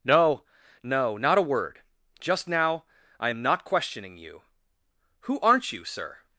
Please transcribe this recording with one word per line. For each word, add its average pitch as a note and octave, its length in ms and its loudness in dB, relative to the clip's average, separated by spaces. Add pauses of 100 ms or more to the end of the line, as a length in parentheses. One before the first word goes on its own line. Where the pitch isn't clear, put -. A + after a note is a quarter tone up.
"No, D3+ 400 4 (380)
no, B2 360 0
not C#3+ 200 4
a G3+ 60 6
word. B2 380 -2 (380)
Just - 280 -4
now E3 380 -2 (340)
I A#2 100 0
am A#2 140 -2
not C#3+ 240 0
questioning G2+ 520 -4
you. D#2 260 -18 (760)
Who C4+ 200 -4
aren't - 300 2
you, F2 120 -12
sir?" - 360 -12 (180)